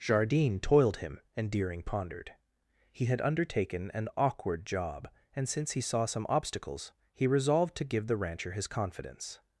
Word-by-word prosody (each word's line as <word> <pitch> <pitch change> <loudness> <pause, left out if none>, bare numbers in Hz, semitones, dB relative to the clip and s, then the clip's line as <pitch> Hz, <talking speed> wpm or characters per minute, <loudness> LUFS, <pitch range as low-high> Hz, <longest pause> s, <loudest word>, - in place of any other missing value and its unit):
Jardine 110 +1 +4
toiled 135 -4 +6
him - - -9
and 110 -2 -3
Deering 90 -5 -2
pondered. 95 -3 -6 0.6
He 125 - -2
had 125 0 +2
undertaken 100 - 0
an 110 +1 -3
awkward 130 -11 0
job, - - -4 0.3
and 135 -1 -2
since 150 +4 -1
he 130 - -1
saw 115 -1 +1
some 110 0 -2
obstacles, 70 0 -2 0.2
he 130 - +2
resolved 145 +6 +4
to - - -2
give 115 -7 -2
the 115 -1 +2
rancher 90 -2 -5
his 100 -1 -3
confidence. 100 -5 -6
115 Hz, 165 wpm, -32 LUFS, 100-135 Hz, 0.6 s, toiled